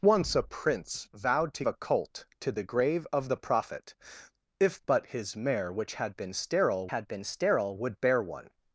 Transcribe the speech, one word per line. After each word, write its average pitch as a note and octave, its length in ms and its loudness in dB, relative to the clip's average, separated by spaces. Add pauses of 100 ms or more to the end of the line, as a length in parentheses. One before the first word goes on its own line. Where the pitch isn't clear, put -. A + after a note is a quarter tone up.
Once G3+ 320 4
a C3+ 60 6
prince - 720 -4
vowed C3+ 400 0
to - 120 -8
a A2+ 80 2
colt - 500 -2 (140)
to - 140 -2
the G#2 100 -4
grave C3+ 500 0
of C3+ 200 -2
the B2+ 80 0
prophet, - 580 -2 (640)
if F#3 260 0
but C3 200 2
his A2 320 -8
mare A2 340 -2
which G2+ 240 -4
had G#2+ 220 -6
been F#2 160 -8
sterile G#2 560 0
had A2+ 200 -4
been G2+ 160 -8
sterile A2 520 0
would A2+ 260 -6
bear B2+ 180 4
one. D#2+ 300 -8 (240)